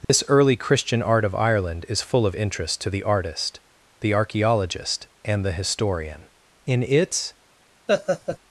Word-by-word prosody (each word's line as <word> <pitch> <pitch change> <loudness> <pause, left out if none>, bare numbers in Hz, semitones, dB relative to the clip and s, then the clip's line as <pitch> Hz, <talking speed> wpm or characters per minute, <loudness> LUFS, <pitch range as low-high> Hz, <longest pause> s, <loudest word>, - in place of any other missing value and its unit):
This 135 +2 +4
early 140 -2 +6
Christian 120 -3 +1
art 115 -1 +3
of 100 -3 -1
Ireland 95 -7 0
is 105 +1 0
full 120 0 +1
of 95 - -1
interest 105 -2 -3
to - - -3
the 100 0 -4
artist, 105 -4 -2 0.4
the 105 - 0
archaeologist 105 -2 0 0.2
and 105 -2 -1
the 100 - -1
historian. 90 -4 -3 0.4
In 125 -1 +1
its 150 +7 +1
105 Hz, 140 wpm, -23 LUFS, 100-120 Hz, 0.4 s, early